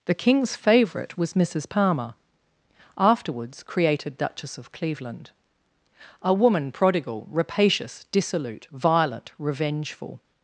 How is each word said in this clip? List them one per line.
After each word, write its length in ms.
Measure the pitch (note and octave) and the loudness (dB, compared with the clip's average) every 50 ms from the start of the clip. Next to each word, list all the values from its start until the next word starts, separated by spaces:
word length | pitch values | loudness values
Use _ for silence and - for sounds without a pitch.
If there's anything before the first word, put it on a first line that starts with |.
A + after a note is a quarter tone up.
| _ | _
The 100 | - F3 | -2 -4
king's 400 | - - A#3+ C4 C#4 B3+ A3+ - | 2 4 4 4 4 2 -2 -4
favorite 640 | - - G#3+ A3 B3 A#3 E3+ - B2 - - - - | 0 4 6 6 6 6 2 -2 -10 -10 -8 -4 -4
was 180 | E3+ D#3+ - | -4 0 2
Missus 300 | F#3 F3 - - E3 C#3+ | 2 2 2 0 -6 -6
Palmer, 480 | - - G#3 G3+ F#3+ E3+ C3+ A#2 A#2 A2+ _ _ _ _ _ _ _ _ _ _ _ _ _ _ _ _ | -2 0 0 2 2 0 -2 -4 -8 -12 _ _ _ _ _ _ _ _ _ _ _ _ _ _ _ _
afterwards 680 | - F#3+ G#3 A#3 - - - C3 A#2+ A#2+ A#2+ - - | 2 4 4 4 4 0 -8 -6 -6 -8 -10 -12 -18
created 540 | - - - F3+ E3+ D#3+ D3+ C#3+ - D3+ C3+ | -18 -6 -2 0 2 2 2 0 -4 -10 -6
duchess 400 | - D3+ C3+ - - - C#3 - | -4 -6 -6 -6 -10 -14 -12 -14
of 160 | - A#2+ - | -14 -16 -18
Cleveland; 600 | - - E3+ D#3+ D3+ - B2+ A#2+ A#2 A#2+ - - _ _ _ _ _ _ _ _ _ _ _ _ _ _ - - - _ | -10 -8 -6 -6 -6 -6 -8 -12 -12 -12 -14 -20 _ _ _ _ _ _ _ _ _ _ _ _ _ _ -20 -20 -20 _
a 100 | - F3+ | 0 0
woman 400 | F#3+ G3 A3+ A#3+ G#3 E3 C#3 C3+ | 2 4 4 4 4 2 -2 -4
prodigal, 560 | - - F#3+ F#3 F3+ E3+ C3 C3+ A2+ G#2+ A2 - | -2 2 2 2 2 2 -4 -4 -10 -10 -10 -4
rapacious, 760 | - D#3+ E3 - - - G#3 G3 - - - A2 - - - _ | -4 -4 -4 -2 0 2 2 2 2 0 -6 -10 -14 -18 -16 _
dissolute, 560 | - G3 F#3 - - E3 C#3 A#2+ A2 - - _ | -2 -2 -2 0 -4 -4 -4 -4 -8 -10 -14 _
violent, 600 | C#3+ C3 - E3 D#3+ E3+ D#3+ C#3 A#2+ G#2+ _ - _ - | -10 0 2 2 4 4 2 0 -2 -8 _ -18 _ -6
revengeful. 840 | D3+ D3 C#3+ C3 D#3 D3 D3 D3+ D3+ - - _ - - B2+ - _ _ _ _ | -6 -6 -2 -2 -2 -2 -2 -4 -6 -8 -10 _ -14 -14 -14 -16 _ _ _ _